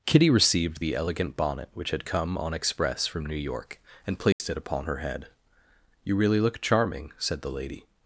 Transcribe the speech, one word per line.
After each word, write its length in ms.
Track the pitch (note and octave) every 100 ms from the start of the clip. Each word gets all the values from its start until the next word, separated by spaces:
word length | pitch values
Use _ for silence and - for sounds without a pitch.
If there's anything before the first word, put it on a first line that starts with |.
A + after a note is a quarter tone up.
Kitty 240 | - D3+ E3
received 520 | A#2 - F2 E2+ D#2+
the 160 | D#2+
elegant 420 | B1+ E2 E2 F2 -
bonnet 320 | D2+ C#2 -
which 160 | - E2+
had 140 | D2+
come 340 | - F2+ E2 E2+
on 160 | D#2+
express 520 | D#2+ - - D#2 -
from 200 | - E2+
New 120 | D2+ D#2
York, 440 | C#2+ B1 - - - - -
and 120 | F#2+
placed 300 | - F#2+ -
it 60 | E2
upon 280 | - C#2
her 120 | D2 C#2+
head. 320 | D2 C2+ - _ _ _ _ _ _ _
"You 100 | -
really 240 | G2+ G#2 G#2+
look 220 | A2+ -
charming," 520 | - A2+ A2 C#2 D2 -
said 240 | - D2+
the 100 | C#2
lady. 360 | C2 C2+ B1 _ _